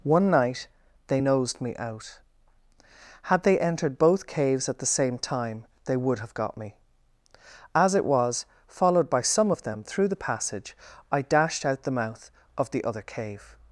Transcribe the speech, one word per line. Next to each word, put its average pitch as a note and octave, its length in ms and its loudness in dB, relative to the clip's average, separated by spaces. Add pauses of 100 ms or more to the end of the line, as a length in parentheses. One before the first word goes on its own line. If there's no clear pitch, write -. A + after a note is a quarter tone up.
One F3 280 4
night B2+ 360 2 (400)
they C3+ 140 0
nosed C3+ 400 0
me B2 160 -6
out. A2+ 440 -12 (1040)
Had F#3 200 2
they F#3+ 160 4
entered D#3+ 380 -2
both F3 300 4
caves C3+ 420 0
at B2+ 100 -6
the C3 60 -8
same B2+ 320 0
time A#2 480 -6 (200)
they C3 120 -2
would B2+ 220 -2
have A2+ 140 -14
got - 240 -6
me. G#2+ 180 -12 (1000)
As F#3 200 4
it G3 100 2
was, B2 400 0 (200)
followed F3+ 440 2
by B2+ 120 2
some G#3+ 300 0
of - 140 -2
them G#2+ 200 -8
through G3 240 -2
the F#3+ 80 -2
passage, - 600 -8 (360)
I C#3+ 100 0
dashed D#3 440 2
out C3+ 160 -2
the C#3+ 100 -4
mouth A2+ 380 -6 (260)
of C3+ 140 -2
the - 140 -4
other A2 180 -6
cave. - 560 -12 (140)